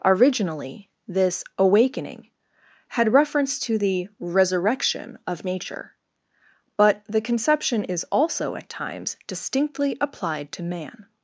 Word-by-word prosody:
Originally 190 - +2 0.2
this 185 -1 +1
"awakening" 210 +8 +3 0.6
had 230 -3 +2
reference 285 -1 +3
to 225 -2 0
the 190 -3 0
"resurrection" 190 +7 +1
of 175 -1 -5
nature, 185 0 -6 0.8
but 210 0 +5
the 220 +1 +1
conception 235 0 +1
is 180 -2 -3
also 315 +4 +1
at - - -11
times - - -6
distinctly 285 0 -2
applied 160 - -4
to - - -8
man. 175 +5 -8
205 Hz, 110 wpm, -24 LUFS, 180-260 Hz, 0.8 s, but